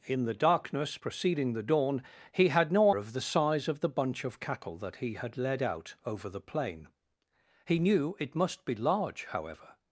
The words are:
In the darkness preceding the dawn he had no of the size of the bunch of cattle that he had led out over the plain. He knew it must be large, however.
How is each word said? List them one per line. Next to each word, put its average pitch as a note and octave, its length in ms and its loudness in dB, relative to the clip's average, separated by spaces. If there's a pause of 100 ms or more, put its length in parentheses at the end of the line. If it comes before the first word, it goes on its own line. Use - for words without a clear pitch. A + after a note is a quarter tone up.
In C3 200 0
the A2+ 80 -2
darkness D3+ 640 0
preceding C#3 600 -2
the A2+ 80 -2
dawn C3+ 420 0 (260)
he F#3 180 4
had D#3 220 4
no G3+ 240 8
of G3+ 180 -4
the B2+ 80 -2
size D3+ 480 2
of C#3+ 120 -4
the E3 80 0
bunch C3 360 -2
of B2 160 -8
cattle F#2+ 380 -8
that F#2+ 180 -8
he A#2+ 160 -4
had A#2 240 -8
led C3 240 -2
out F2+ 340 -4 (120)
over G#2 240 -6
the F#2 100 -10
plain. F2+ 480 -6 (760)
He E3 120 2
knew E3+ 400 2
it C#3+ 160 -6
must E3+ 300 -2
be B2+ 100 -2
large, D3 520 -2
however. D#2+ 500 -8 (140)